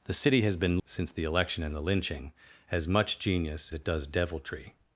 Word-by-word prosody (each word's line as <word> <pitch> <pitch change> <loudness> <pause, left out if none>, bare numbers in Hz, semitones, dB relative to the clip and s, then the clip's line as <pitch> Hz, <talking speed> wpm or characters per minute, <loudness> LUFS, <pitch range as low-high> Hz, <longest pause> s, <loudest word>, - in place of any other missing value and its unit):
The - - -2
city 135 -4 +6
has 105 -3 +2
been 90 0 +2
since - - -6
the 80 - -5
election 85 +1 +1
and 75 0 -5
the 75 - -6
lynching, 80 -5 -1 0.4
as 85 -3 -1
much 105 +3 +3
genius 80 -5 -1
it 80 -1 -8
does 80 -4 -2
deviltry. 80 -1 -4
85 Hz, 195 wpm, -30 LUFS, 80-95 Hz, 0.4 s, city